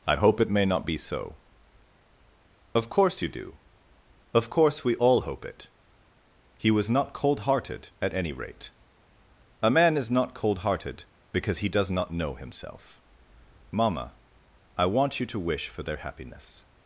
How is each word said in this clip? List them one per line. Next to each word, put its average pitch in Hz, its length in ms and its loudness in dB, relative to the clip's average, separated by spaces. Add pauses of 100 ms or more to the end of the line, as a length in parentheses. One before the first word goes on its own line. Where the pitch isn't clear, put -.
"I 76 80 4
hope 104 260 4
it 110 80 2
may 101 160 2
not 90 200 0
be 82 120 -2
so." 50 400 -6 (1400)
"Of 113 140 2
course 196 320 2
you 80 80 -2
do; 50 280 -10 (760)
of 117 160 2
course 151 360 2
we 120 100 0
all 120 280 4
hope 69 220 -8
it. - 240 -14 (880)
He 110 140 4
was 107 180 4
not 131 240 0
cold 143 280 0
hearted, 123 500 -2 (100)
at 95 140 -2
any 85 180 -2
rate. - 380 -12 (880)
A 113 100 4
man 160 260 4
is 117 140 -2
not 127 240 0
cold 104 240 0
hearted, 87 480 -4 (260)
because 92 280 -2
he 104 100 0
does 98 200 0
not 92 220 -2
know 80 240 -4
himself. - 680 -12 (720)
Mamma, 95 420 0 (640)
I 87 80 4
want 127 340 0
you 127 60 0
to 110 140 -6
wish 82 300 -2
for - 140 -12
their 76 140 -6
happiness." - 680 -14 (200)